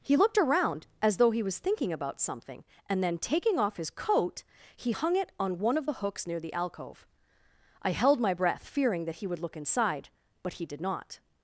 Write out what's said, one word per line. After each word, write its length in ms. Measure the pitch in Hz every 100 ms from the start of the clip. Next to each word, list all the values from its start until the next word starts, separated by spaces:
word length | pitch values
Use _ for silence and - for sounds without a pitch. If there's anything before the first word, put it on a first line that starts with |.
He 160 | - 277
looked 220 | 440 -
around 500 | 277 320 226 151 - _
as 160 | 214 190
though 140 | 240
he 120 | 226
was 160 | 196 -
thinking 320 | - 427 208
about 300 | 151 139 -
something 420 | - 123 - 123 - - _
and 160 | 190
then, 140 | 185 170
taking 420 | - 330 453 349
off 180 | 208 -
his 120 | 160
coat, 540 | - - 370 180 - - _ - -
he 160 | 240
hung 280 | 214 330 359
it 140 | 381 -
on 200 | 190 180
one 180 | 214 294
of 100 |
the 100 | 277
hooks 320 | - 202 - 175
near 140 | 170
the 120 | 160
alcove. 540 | - 175 - 131 131 - _ _ _ _ _ _ _
I 80 | 185
held 280 | - 254 277
my 140 | 220
breath 320 | 175 180 127 -
fearing 380 | 277 262 175
that 120 | 165 160
he 100 | 196
would 120 | 170
look 180 | 165 160
inside, 520 | 147 247 214 147 - _ _ _
but 120 | 180
he 120 | - 160
did 140 | 180
not. 400 | 190 156 - - _ _